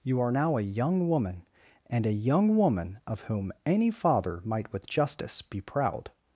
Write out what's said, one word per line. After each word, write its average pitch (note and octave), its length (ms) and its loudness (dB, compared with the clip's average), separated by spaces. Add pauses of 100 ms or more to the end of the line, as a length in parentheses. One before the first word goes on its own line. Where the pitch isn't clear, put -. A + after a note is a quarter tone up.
You B2+ 160 0
are A#2+ 120 2
now C#3+ 260 2
a A2 40 2
young C3+ 460 0
woman, G2 380 0 (420)
and A#2 200 0
a G#2+ 60 2
young D3+ 420 2
woman G2+ 500 2
of A2+ 160 -6
whom G2 300 -4 (160)
any A3 240 2
father F#2+ 520 0
might A2 300 -4
with - 140 -8
justice - 560 -2
be G2 180 -8
proud." - 480 -4 (260)